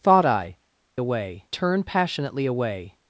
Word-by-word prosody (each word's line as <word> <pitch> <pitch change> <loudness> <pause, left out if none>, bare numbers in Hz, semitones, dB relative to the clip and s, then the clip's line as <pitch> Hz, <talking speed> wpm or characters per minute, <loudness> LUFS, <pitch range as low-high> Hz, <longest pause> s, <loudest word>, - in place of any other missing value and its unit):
thought 190 -1 +8
I, 90 -4 +1 0.4
away 110 -7 -4
turned 185 +1 +1
passionately 145 -7 -1
away. 110 -8 -3
125 Hz, 115 wpm, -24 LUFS, -, 0.4 s, thought